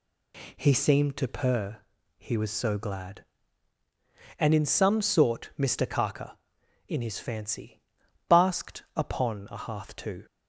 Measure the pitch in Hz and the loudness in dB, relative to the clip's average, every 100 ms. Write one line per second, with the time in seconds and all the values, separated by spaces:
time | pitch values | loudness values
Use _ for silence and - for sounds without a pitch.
0 | _ _ _ - - - 147 131 - 143 | _ _ _ -18 -18 0 2 4 4 4
1 | 147 135 127 - 131 120 98 110 _ _ | 2 0 -4 0 0 0 -2 -10 _ _
2 | _ _ - 113 107 - 113 104 107 95 | _ _ -4 -2 0 -2 -2 -2 -2 -6
3 | 92 98 _ _ _ _ _ _ _ _ | -8 -14 _ _ _ _ _ _ _ _
4 | _ _ - - 151 156 147 - 196 220 | _ _ -20 0 4 4 2 2 2 2
5 | - - 131 117 - - 135 - 131 - | 2 4 4 2 -8 -2 -2 0 -2 0
6 | 107 - - - _ _ _ _ _ 156 | -2 -4 -14 -14 _ _ _ _ _ -4
7 | 117 - - 110 104 - 117 _ _ _ | -4 -6 -6 -6 -6 -8 -10 _ _ _
8 | _ _ _ 175 185 - - - _ - | _ _ _ 6 6 -2 -10 -16 _ -4
9 | - - 123 104 101 104 - 104 - - | -4 -2 -2 -2 -10 -10 -8 -8 -8 -10
10 | 110 92 98 _ | -8 -8 -14 _